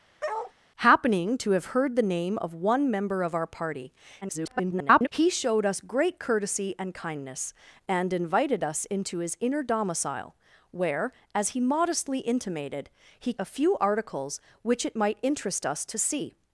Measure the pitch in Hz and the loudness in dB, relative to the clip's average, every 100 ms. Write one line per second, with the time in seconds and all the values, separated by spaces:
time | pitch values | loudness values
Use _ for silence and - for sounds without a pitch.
0 | _ _ 605 440 480 _ _ - - 247 | _ _ -6 -6 -8 _ _ 2 6 6
1 | 254 190 175 247 214 185 - 254 277 240 | 6 2 0 -2 2 2 2 0 2 2
2 | 208 175 175 214 175 165 190 254 285 196 | 2 0 0 -2 -6 -2 0 2 2 0
3 | 202 190 170 165 165 - 160 147 131 _ | -2 -2 -2 -2 -4 -6 -6 -6 -12 _
4 | - - 196 160 160 - 185 180 143 247 | -20 -12 -10 -6 -6 -4 -2 -2 6 8
5 | 247 - 330 - 254 220 208 190 180 233 | 8 4 2 2 2 4 2 0 -2 0
6 | 349 - - 220 196 - 196 - 190 - | 0 0 0 0 0 -2 -4 -4 -8 -6
7 | 170 151 135 131 - - - - - 185 | -8 -6 -8 -8 -10 -12 -20 -14 -2 0
8 | 180 180 170 190 285 208 151 156 - 196 | 2 0 2 2 2 0 0 -4 -4 -4
9 | 190 175 170 - 240 285 254 226 202 165 | -2 -4 -6 -2 -2 -2 0 0 0 -2
10 | 151 127 - _ _ - _ 175 175 143 | -4 -6 -10 _ _ -20 _ -2 0 0
11 | 233 _ _ 208 208 254 247 294 349 320 | -4 _ _ -4 -2 0 0 2 2 0
12 | - 269 - 247 196 160 143 143 135 _ | -2 -4 0 -2 -2 -6 -6 -8 -10 _
13 | - _ - 220 147 - 320 - 196 214 | -20 _ -6 -4 -8 0 2 4 2 0
14 | - 147 135 - _ _ - 240 202 220 | -2 -6 -6 -10 _ _ -2 0 0 0
15 | 208 214 262 294 202 - 147 151 - 220 | 0 0 -2 -2 -2 -4 -4 -6 -6 -4
16 | - 294 151 _ _ | -2 -2 -6 _ _